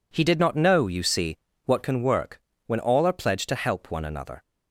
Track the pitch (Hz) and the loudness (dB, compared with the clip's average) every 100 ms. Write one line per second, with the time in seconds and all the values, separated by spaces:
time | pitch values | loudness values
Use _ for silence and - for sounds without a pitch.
0 | _ - 160 165 170 147 175 180 104 90 | _ 0 2 4 2 4 4 4 2 -2
1 | 87 - 82 76 _ _ - 127 - 127 | -2 -2 -4 -6 _ _ 0 0 0 -2
2 | 127 104 - - _ _ - 113 - 127 | 0 0 -2 -16 _ _ -6 -2 2 2
3 | 175 180 113 98 - 135 131 95 - 80 | 2 0 -2 -2 -4 -4 -2 -4 -6 -6
4 | 78 73 67 62 _ _ _ | -6 -8 -10 -14 _ _ _